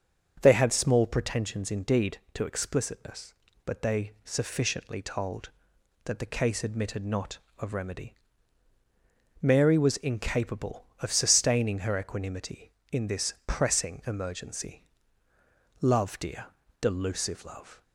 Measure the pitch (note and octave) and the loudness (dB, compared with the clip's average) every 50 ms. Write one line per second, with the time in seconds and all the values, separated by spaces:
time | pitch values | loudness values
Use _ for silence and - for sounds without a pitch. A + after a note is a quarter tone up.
0 | _ _ _ _ _ _ _ - - C#3 A#2+ G#2 C3 A#2 - - - C#3 B2+ A#2+ | _ _ _ _ _ _ _ 8 8 8 8 8 4 2 2 0 2 4 6 4
1 | A2+ A2 - A#2 - - - A#2+ G#2+ - - G2+ G2+ - G#2+ G2+ F#2 - C3 B2 | 4 4 0 -2 -2 0 -4 -4 -4 -4 -6 -6 -6 -4 -4 -6 0 2 2 4
2 | G#2+ F#2+ - - _ - _ - - - - - - - - C3+ - - - - | 4 0 -4 -8 _ -16 _ -6 -6 -4 -4 -6 -6 -2 -2 -2 -2 -2 -8 -12
3 | _ - - - - - _ _ _ _ _ _ _ - A2 - - A2+ A2 G#2+ | _ -16 -16 -14 -18 -18 _ _ _ _ _ _ _ -8 -6 -2 -2 0 0 0
4 | G#2 G#2 - _ _ - - - A#2+ - - - B2 - - - - - G2+ G2 | -2 -6 -12 _ _ -6 -4 -4 -4 -4 -2 -2 -2 -2 -2 -4 -8 -8 -8 -8
5 | - - - G#2 G2 F#2 F#2 G#2+ - - _ _ _ _ _ _ _ _ _ _ | -8 -6 -4 -4 -4 -4 -4 -8 -10 -14 _ _ _ _ _ _ _ _ _ _
6 | _ - A#2 - - - - - C3 A#2+ G#2+ - - G#2+ A2 A2 A2 G2+ - G#2 | _ -8 -6 -6 -6 -8 -2 0 0 0 0 0 -4 -4 -2 -2 -4 -2 -4 -6
7 | G2 G2+ G#2+ G2+ F#2+ - - - _ _ _ - - G2+ G#2+ G2 F#2 F#2 F2+ - | -4 -2 -2 -2 -2 -6 -12 -16 _ _ _ -10 -8 -4 -4 -6 -6 -6 -8 -10
8 | F#2+ - _ _ _ _ _ _ _ _ _ _ _ _ _ _ _ _ _ _ | -12 -14 _ _ _ _ _ _ _ _ _ _ _ _ _ _ _ _ _ _
9 | _ _ _ _ _ _ _ - - C3+ C3 C#3 D3 D#3 D#3+ D#3 C#3+ C#3 - - | _ _ _ _ _ _ _ -2 4 4 6 8 8 6 6 6 6 4 2 2
10 | - C#3+ A#2+ A2 - - - B2 A2+ - G#2+ G2+ - G2 - - - _ _ _ | -4 -4 -4 -2 -2 -2 0 0 -2 -2 -4 -6 -6 -10 -10 -12 -18 _ _ _
11 | - - - - - - - - - C#3 A#2+ A#2+ A#2 A2 G2+ G2 F#2+ A2+ G#2 F#2+ | -6 -2 0 0 4 4 4 4 4 4 2 4 2 0 -2 -2 -2 -2 -2 -2
12 | G2 - - G#2 F#2+ F#2+ F#2 F2+ - - - - - _ _ _ _ _ - C3 | -4 -4 -6 -6 -4 -4 -6 -8 -8 -10 -14 -14 -18 _ _ _ _ _ -4 -2
13 | A2+ G2+ G2+ F#2 - - - _ _ - - - D3 A#2+ - - - F2 E2+ - | -2 -2 -2 -2 -4 -6 -6 _ _ -6 0 2 2 2 2 0 -2 -4 -10 -10
14 | - - G#2+ G2 F#2+ F2+ F2+ - - - - - - - - - _ _ _ _ | -8 -6 -4 -4 -4 -6 -6 -8 -10 -10 -10 -10 -10 -10 -12 -18 _ _ _ _
15 | _ _ _ _ _ _ _ _ _ _ _ _ _ _ _ _ - B2+ B2 A#2 | _ _ _ _ _ _ _ _ _ _ _ _ _ _ _ _ 2 4 4 4
16 | G2+ F#2 - - - F2 - - - - _ _ _ _ _ _ - A2+ F#2 F#2 | 2 -2 -6 -8 -8 -8 -8 -10 -14 -16 _ _ _ _ _ _ 0 0 0 2
17 | F#2+ F#2+ F#2+ - - - E2+ - - - - - - - - - _ _ | -2 -2 -2 -2 -4 -6 -6 -8 -12 -16 -16 -16 -18 -20 -20 -20 _ _